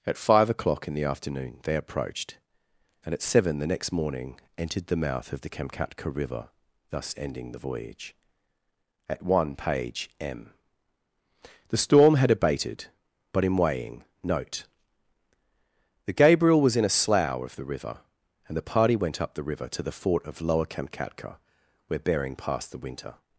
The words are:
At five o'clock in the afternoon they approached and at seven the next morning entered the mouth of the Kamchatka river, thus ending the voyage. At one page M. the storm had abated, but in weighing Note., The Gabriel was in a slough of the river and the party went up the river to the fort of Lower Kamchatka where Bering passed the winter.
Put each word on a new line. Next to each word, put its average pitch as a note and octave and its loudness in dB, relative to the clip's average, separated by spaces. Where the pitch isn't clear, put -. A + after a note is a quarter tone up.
At - -2
five A2 6
o'clock E2+ -2
in D2 -6
the D2+ -2
afternoon C2+ -6
they D#2 0
approached - -6
and D#2+ -4
at - -6
seven F2 2
the D2 -2
next - -4
morning C2+ -4
entered E2+ -6
the F2+ 0
mouth C#2 -4
of C#2 -8
the - -12
Kamchatka - -6
river, B1+ -6
thus - -8
ending B1+ -10
the A#1+ -14
voyage. A#1 -10
At - -6
one E2+ 2
page C2 -6
M. A#1+ -10
the - -2
storm D3 8
had C3 4
abated, C#2+ 0
but F#2+ 2
in F#2+ 2
weighing B1 -2
Note., E2 -4
The F#2 -4
Gabriel D#3+ 8
was A#2+ 4
in A2+ 4
a F#2+ 2
slough D2+ 2
of B1+ -10
the C2+ -10
river C2 -8
and D#2+ -8
the D#2 -4
party A2+ 4
went F2+ -4
up E2 -6
the D2+ -6
river C#2+ -6
to - -8
the D2+ -6
fort F2 0
of D2 -12
Lower D#2+ 2
Kamchatka - -10
where D#2 -4
Bering C#2 -2
passed - -6
the - -14
winter. B1+ -12